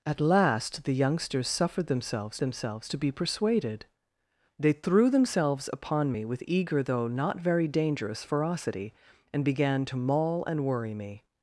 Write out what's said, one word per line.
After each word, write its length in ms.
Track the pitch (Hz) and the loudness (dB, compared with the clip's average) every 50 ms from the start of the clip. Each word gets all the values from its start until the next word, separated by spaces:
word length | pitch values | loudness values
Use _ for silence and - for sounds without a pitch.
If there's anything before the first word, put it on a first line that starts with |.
| _ | _
"'At 140 | 151 147 - | -6 -2 0
last 640 | 151 156 180 196 190 147 117 113 - - - - - | 2 4 6 6 6 4 4 0 -2 -6 -10 -6 -2
the 80 | 143 135 | -2 2
youngsters 540 | 131 135 135 139 - - - - 131 123 | 2 2 2 2 0 -2 -2 -2 -2 -2
suffered 400 | - - - 175 170 - - 170 | -2 0 0 0 0 0 -4 -2
themselves 520 | - 139 123 - - - 110 104 107 - - | 0 -2 -2 -2 -4 -4 -4 -4 -6 -4 -4
themselves 500 | 147 131 123 - - 113 107 110 - - | -4 -4 -2 -4 -6 -6 -6 -8 -8 -8
to 100 | - 139 | -6 -2
be 140 | 151 143 | -2 -2
persuaded. 760 | 135 - 175 - - - 208 214 233 220 - 113 107 110 - _ _ _ _ _ _ _ _ _ _ _ _ _ _ - | -2 -2 -4 -4 -2 -2 0 2 2 2 0 -2 -6 -6 -12 _ _ _ _ _ _ _ _ _ _ _ _ _ _ 2
They 140 | 147 151 | 2 2
threw 380 | 147 - - 180 180 208 240 254 | 2 2 0 4 6 6 6 6
themselves 600 | 262 269 254 - - 190 156 143 143 139 - - | 6 4 4 4 2 2 2 2 0 -2 -4 -10
upon 400 | - - - - 156 151 147 143 | -10 -10 -4 -2 0 2 2 0
me 140 | 123 107 110 | 0 -2 -2
with 180 | 113 123 - - | -4 -4 -6 -4
eager 360 | - 170 185 185 170 160 143 | -2 0 0 0 2 0 0
though 240 | 131 135 127 120 117 | 0 2 0 0 0
not 320 | 117 120 127 143 190 - 190 | 0 0 0 -2 -2 -2 -2
very 300 | 170 175 170 170 165 151 | 0 0 2 2 0 2
dangerous 560 | 139 160 156 156 147 - 110 104 110 - - | 0 0 2 2 0 0 -2 -6 -6 -8 -4
ferocity, 680 | - 147 147 151 165 180 160 - - - 95 98 110 _ _ _ - - _ _ _ | -2 -2 0 0 0 -2 -2 -4 -4 -4 -4 -8 -8 _ _ _ -20 -20 _ _ _
and 120 | - 143 139 | -4 0 0
began 400 | 143 135 139 143 139 135 135 135 | 0 2 2 2 2 2 0 0
to 120 | 131 135 | -2 -2
maul 480 | 127 123 131 139 156 160 165 170 175 - | -2 0 2 2 2 2 0 -2 -2 -4
and 180 | - 165 151 139 | -2 -2 -2 0
worry 300 | 135 131 120 113 110 107 | 0 -2 -2 -4 -6 -6
me. 280 | 104 104 101 101 104 _ _ _ _ | -8 -8 -10 -12 -14 _ _ _ _